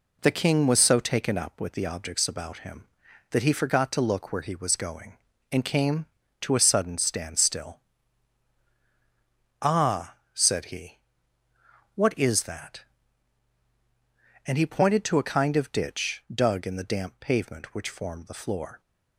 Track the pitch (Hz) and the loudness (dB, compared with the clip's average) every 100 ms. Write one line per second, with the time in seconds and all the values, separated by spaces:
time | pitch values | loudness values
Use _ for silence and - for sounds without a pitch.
0 | _ _ - - 175 156 139 120 - 123 | _ _ 0 2 2 4 4 4 4 4
1 | - 117 - 95 78 - 90 - 92 87 | 2 -2 -2 -4 -6 -8 -8 -6 -6 -6
2 | 90 87 - 90 82 82 95 78 - _ | -8 -4 -4 -6 -12 -12 -14 -16 -20 _
3 | _ - _ 127 131 147 135 135 131 - | _ -20 _ 2 2 0 2 2 2 0
4 | 120 98 - 95 92 90 92 - 90 80 | 0 0 -2 -8 -6 -8 -2 -2 -4 -10
5 | 98 - _ _ _ 131 127 143 139 156 | -16 -20 _ _ _ -2 0 0 2 -2
6 | 156 _ _ _ - 131 - 107 87 87 | -6 _ _ _ 0 4 4 4 0 -4
7 | - 98 80 85 - 85 73 - _ _ | -4 -4 -6 0 0 -2 -10 -18 _ _
8 | _ _ _ _ _ _ _ _ _ _ | _ _ _ _ _ _ _ _ _ _
9 | _ _ _ _ _ _ 143 165 143 95 | _ _ _ _ _ _ 0 4 2 0
10 | 85 _ _ - - 90 - 90 85 _ | -6 _ _ 0 2 2 -6 -14 -14 _
11 | _ _ _ _ _ _ _ - _ - | _ _ _ _ _ _ _ -20 _ 0
12 | 202 - 131 110 - 82 - - _ _ | 0 4 2 2 -2 -12 -14 -20 _ _
13 | _ _ _ _ _ _ _ _ _ _ | _ _ _ _ _ _ _ _ _ _
14 | _ _ _ _ - 135 160 - 190 208 | _ _ _ _ -2 0 0 4 4 4
15 | - 160 - 143 139 147 131 110 76 - | 2 0 2 0 2 2 0 -2 -2 -4
16 | - - _ 107 120 98 95 92 92 101 | -6 -6 _ 2 2 2 -4 -8 -4 -4
17 | 92 _ - 123 98 78 - 104 - - | -4 _ 0 0 0 -12 -12 -10 -10 -10
18 | 95 82 82 104 - 95 76 - _ _ | -10 -10 -14 -10 -6 -6 -6 -12 _ _
19 | _ | _